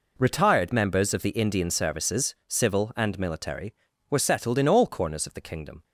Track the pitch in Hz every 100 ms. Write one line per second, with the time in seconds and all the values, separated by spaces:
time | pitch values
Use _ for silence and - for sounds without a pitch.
0 | _ _ 127 - 208 147 90 120 101 92
1 | 101 101 101 113 107 98 87 - 80 76
2 | - 104 127 - _ - 117 98 107 113
3 | 107 95 92 80 - 69 90 _ _ _
4 | _ 143 - 156 117 123 143 220 220 -
5 | 82 78 - - - 82 76 - _